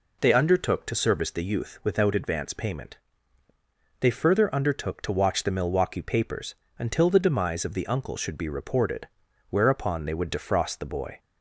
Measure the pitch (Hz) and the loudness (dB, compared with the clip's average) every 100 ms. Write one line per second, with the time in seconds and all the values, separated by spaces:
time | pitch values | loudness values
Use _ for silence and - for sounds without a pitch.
0 | _ _ 131 117 156 180 - 90 - 110 | _ _ 4 4 4 2 2 -2 -2 0
1 | 117 85 82 - 90 101 - - 107 98 | 2 2 0 -4 -2 -2 -4 -6 -4 2
2 | 104 98 80 80 73 - 110 78 62 - | 2 2 -2 -4 -6 -6 -6 -6 -12 -20
3 | _ _ _ _ _ _ _ _ _ _ | _ _ _ _ _ _ _ _ _ _
4 | 127 - 160 190 214 139 139 139 98 - | 0 2 2 4 2 2 0 -2 -6 -6
5 | - 95 95 - - 95 90 92 90 87 | -4 2 2 2 -2 0 0 0 0 -2
6 | - 117 110 - - - _ - 117 - | -2 0 0 -6 -10 -18 _ -8 -4 2
7 | 175 190 180 123 90 87 82 92 - 127 | 4 4 4 2 0 -2 -4 -4 -2 -4
8 | - 67 - 73 80 69 - 131 104 62 | -4 -6 -6 -4 -4 -4 -2 0 0 -2
9 | - _ _ _ _ 101 117 135 101 82 | -10 _ _ _ _ 2 2 2 -2 -2
10 | 78 80 85 82 - 92 80 - 71 73 | -2 -2 -2 -4 0 0 0 -6 -6 -6
11 | 65 - _ _ | -6 -12 _ _